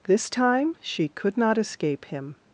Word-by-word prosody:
This 200 +3 +2
time 255 +6 +2
she 165 -4 -2
could 200 +8 -4
not 225 -1 +3
escape 180 -10 -2
him. 140 0 -10
210 Hz, 165 wpm, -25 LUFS, 155-240 Hz, -, not